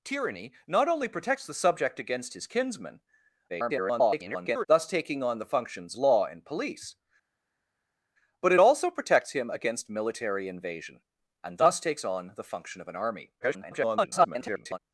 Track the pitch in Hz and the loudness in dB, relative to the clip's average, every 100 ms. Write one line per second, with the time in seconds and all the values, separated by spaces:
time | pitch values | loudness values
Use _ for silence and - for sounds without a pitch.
0 | - 285 226 92 107 - - 185 294 330 | -6 -4 -4 -6 -14 -18 -2 2 2 0
1 | 247 170 226 269 - 147 180 170 135 - | -2 -4 -4 -4 -4 2 2 2 -2 -2
2 | 117 127 123 - - 233 262 202 85 58 | -6 -6 -6 -14 -4 -4 -2 -6 -12 -16
3 | _ _ _ _ _ 87 117 135 95 120 | _ _ _ _ _ -4 -2 -2 0 2
4 | 117 - 90 - 90 120 190 160 - 175 | 2 2 -4 -4 -2 -2 4 4 4 -4
5 | 151 139 123 117 104 135 120 - 87 98 | -2 -2 -2 -2 -2 -2 -2 -12 -14 2
6 | 135 113 85 82 - 165 269 - - - | 4 6 2 -6 -10 -6 -6 -8 -16 -18
7 | _ _ _ _ _ _ _ _ _ _ | _ _ _ _ _ _ _ _ _ _
8 | _ _ _ _ 180 180 214 294 359 - | _ _ _ _ 4 8 8 8 0 -2
9 | - 143 - 143 117 - 120 117 - 107 | 4 4 4 -4 -4 -4 -4 -4 -6 -4
10 | 110 110 113 98 95 90 87 85 - 62 | -4 -2 -4 -4 -4 -8 -8 -10 -12 -18
11 | _ _ _ _ - 90 160 180 170 147 | _ _ _ _ -14 4 4 4 -4 -4
12 | 107 92 90 107 - 95 - 95 87 87 | -4 -6 -8 -14 -10 -10 -10 -14 -12 -6
13 | 113 95 - _ - - - - 113 110 | -6 -6 -16 _ -6 -4 -10 -4 0 0
14 | - - 131 - 120 98 - 92 _ | 0 4 2 2 -6 -8 -8 -12 _